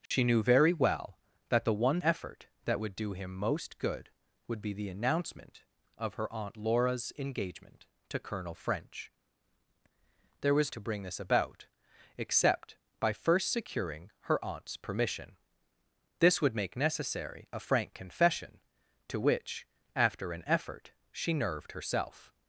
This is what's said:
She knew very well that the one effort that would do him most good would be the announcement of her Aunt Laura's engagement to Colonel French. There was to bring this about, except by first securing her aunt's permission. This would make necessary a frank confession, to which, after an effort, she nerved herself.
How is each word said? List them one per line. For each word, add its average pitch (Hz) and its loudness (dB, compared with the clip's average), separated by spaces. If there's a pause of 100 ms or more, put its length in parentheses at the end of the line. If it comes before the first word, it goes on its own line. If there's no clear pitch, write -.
She - 0
knew 120 6
very 131 6
well 104 0 (300)
that 117 4
the 113 2
one 127 2
effort - -4 (180)
that 113 0
would 104 -4
do 104 -4
him 92 -6
most 107 -2
good 80 -4 (380)
would 113 -4
be 104 -4
the 101 -4
announcement 123 -4 (340)
of 110 -4
her 110 -4
Aunt 107 -6
Laura's 120 0
engagement 120 -6 (240)
to - -4
Colonel 90 -6
French. - -6 (1300)
There 143 4
was 147 2
to - -8
bring 104 -4
this 92 -8
about, 92 0 (500)
except - 0 (220)
by 110 2
first - 2
securing 92 -4 (100)
her - 0
aunt's 87 -8
permission. 107 -4 (840)
This 175 6
would 127 2
make 101 -4
necessary 120 -4
a 110 -6
frank - 0
confession, - 0 (480)
to 110 -4
which, - 0 (300)
after 107 0
an 85 -8
effort, - -4 (200)
she - -4
nerved 90 -2
herself. - -6 (180)